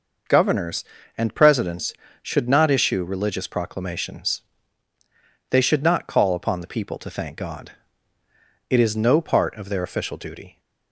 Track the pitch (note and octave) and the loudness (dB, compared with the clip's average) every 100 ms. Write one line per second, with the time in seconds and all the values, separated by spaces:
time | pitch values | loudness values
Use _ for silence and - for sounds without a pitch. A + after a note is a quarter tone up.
0 | _ _ _ C#3+ G#3 G#2+ F2 - - - | _ _ _ 4 4 -2 -4 -8 -14 -20
1 | - - A2+ - D3+ C3+ F#2 E2+ - - | -16 -4 -4 6 6 6 -2 -4 -10 -12
2 | - _ - D3 A#2+ C#3 D#3 C3+ - G2 | -20 _ -2 -2 2 2 4 2 0 -2
3 | F2 F#2+ G#2 G2 - - F2 - F#2 F2 | -2 -2 -2 -4 -6 -6 -6 -8 -6 -6
4 | - E2+ F2 - _ _ _ _ _ _ | -8 -8 -8 -8 _ _ _ _ _ _
5 | _ _ _ _ _ C3 - C#3+ D#3 F3 | _ _ _ _ _ 0 2 0 0 -2
6 | - B2+ G2 F2+ - F#2 E2 A2+ G2 - | 0 0 2 0 -2 -4 -4 -6 -6 -8
7 | - - D#2 D2 F2 D2+ - - _ _ | -8 -8 -8 -8 -8 -10 -16 -20 _ _
8 | _ _ _ _ _ _ _ B2 A2+ G#2+ | _ _ _ _ _ _ _ 2 2 2
9 | A2+ D3+ - A2 E2 - G2 G2 F2+ - | 2 2 4 0 0 -6 -6 -4 -4 -6
10 | - D#2+ D#2+ D#2+ - _ _ _ _ | -6 -10 -12 -14 -18 _ _ _ _